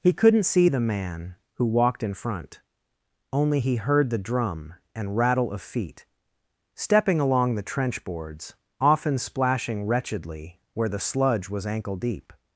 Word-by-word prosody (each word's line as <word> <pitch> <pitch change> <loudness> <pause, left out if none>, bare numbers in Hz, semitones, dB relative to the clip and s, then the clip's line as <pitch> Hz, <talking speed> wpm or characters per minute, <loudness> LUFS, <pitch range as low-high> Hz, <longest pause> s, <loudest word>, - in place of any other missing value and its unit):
He 180 -1 +5
couldn't 225 +1 +6
see 180 -1 +5
the 135 -7 +3
man 90 -6 -4 0.2
who 125 - +1
walked 120 +1 +2
in 100 -3 -2
front; 95 -3 -8 0.7
Only 145 0 +2
he 130 -1 0
heard 145 +4 +2
the 115 - -1
drum 100 -8 -3 0.2
and 100 -2 -6
rattle 125 -1 +2
of 100 - -6
feet 95 - -7 0.7
Stepping 210 -6 +3
along 125 -4 +2
the 105 - -5
trench 130 +2 -3
boards, 80 -4 -9 0.3
often 150 0 +4
splashing 120 -4 -1
Wretchedly 85 -7 -4
where 115 0 0
the 100 0 -4
sludge 120 -6 0
was 100 0 -5
ankle 105 -2 -4
deep. 120 0 -6
115 Hz, 155 wpm, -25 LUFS, 100-130 Hz, 0.7 s, couldn't